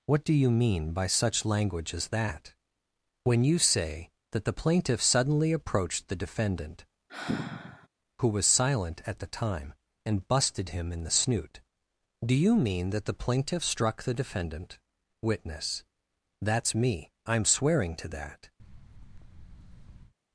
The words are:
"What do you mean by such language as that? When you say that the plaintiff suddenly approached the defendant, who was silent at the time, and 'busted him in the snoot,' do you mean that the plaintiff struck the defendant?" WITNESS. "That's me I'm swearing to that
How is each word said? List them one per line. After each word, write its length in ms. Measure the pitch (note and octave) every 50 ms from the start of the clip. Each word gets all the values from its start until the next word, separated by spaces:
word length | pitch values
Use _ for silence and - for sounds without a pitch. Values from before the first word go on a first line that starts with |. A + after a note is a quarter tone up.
| _
"What 160 | - C#3+ D3+ -
do 100 | - D#3
you 160 | D3 C3+ B2+
mean 440 | A#2 A#2 A#2+ A#2 G2 E2 D#2 D#2+ E2
by 120 | F2+ F#2
such 380 | G2 - - B2 A2+ - - -
language 480 | G#2+ G#2 G#2 G#2+ G2+ F2+ E2+ D#2+ - -
as 140 | E2+ -
that? 480 | - - A2 A2+ F2+ D#2 - _ - _ _ _ _ _ _ _ _ _ _ _ _ _ _ _
When 200 | B2+ A#2+ A#2 B2
you 160 | C#3+ E3 F3
say 500 | - - - G#2+ E2+ D#2 D2+ D#2 E2 - _ _ _ _
that 140 | - A2+ -
the 80 | A#2 A2
plaintiff 480 | - - D#3+ E3 F#3 - - B2 G#2+
suddenly 500 | - - - B2 B2+ C#3+ D3+ D3+ D#3 D#3+
approached 560 | D#3+ D#3 - - - G#2 F2+ E2+ - - - -
the 160 | G2 F2 F#2+
defendant, 640 | - - - A2 G#2 F#2 E2 E2 D#2+ F2 - - _ _ _ _ _ - - - - - - - - - - - - - - - _ _ _ _ _ _ -
who 60 | B2
was 180 | A#2 G#2 G2+ F2+
silent 560 | - - - B2+ C3+ C#3+ A2+ F2+ E2 E2 - -
at 120 | - G2 -
the 80 | -
time, 460 | - - - A#2 A2 F#2+ D#2 C#2+ D2 - _ _ _ _ _ _
and 220 | A2+ G#2+ G2 F#2
'busted 420 | _ B2+ C3+ - - - - F#2+ F2
him 240 | - F2 E2+ E2+ E2+
in 100 | E2 E2
the 140 | D#2+ -
snoot,' 440 | - - C3 B2 F#2 - - - - _ _ _ _ _ _ _ _ _ _ _ _ -
do 120 | A#2 B2+
you 200 | C3+ E3 G#3 A#3+
mean 360 | A3 C#3 G#2 F#2 F2 F2 F#2+
that 160 | G#2 G#2+ -
the 120 | - G#2+ -
plaintiff 460 | - - B2 C3 C#3 - F3 E3+
struck 400 | - - - - A#2 A2 - -
the 120 | - C3 A#2+
defendant?" 680 | B2+ C3 - - G2 E2+ D#2+ D#2 - F2+ - - _ _ _ _ _ _ _ _ _
WITNESS. 600 | - A2+ G#2+ - _ - D2+ - - - - - - _ _ _ _ _ _ _ _ _ _ _
"That's 320 | G2 G#2+ A2 A#2 - - -
me 380 | A2+ A#2+ C3 G#2+ E2 - _ _ _ _
I'm 200 | A2+ A#2 A2+ G2+
swearing 500 | - - - C3 D3 E3+ D3 G2 E2+ D#2+
to 140 | - - D#2
that 400 | D2 - D2 D2+ - _ - - _ _ - - - - - - - - - - - - - - - - - - - - - - - - - - - - - - _ _ _ _